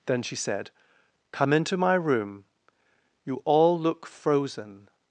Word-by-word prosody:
Then 125 -2 -1
she - - -7
said: - - -5 0.6
"Come 140 +1 +1
into 160 +5 +2
my 185 0 +3
room. 110 - -1 0.8
You 130 -1 -7
all 165 +3 +5
look 165 0 -3
frozen." 110 -9 -3
140 Hz, 130 wpm, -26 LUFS, 115-165 Hz, 0.8 s, all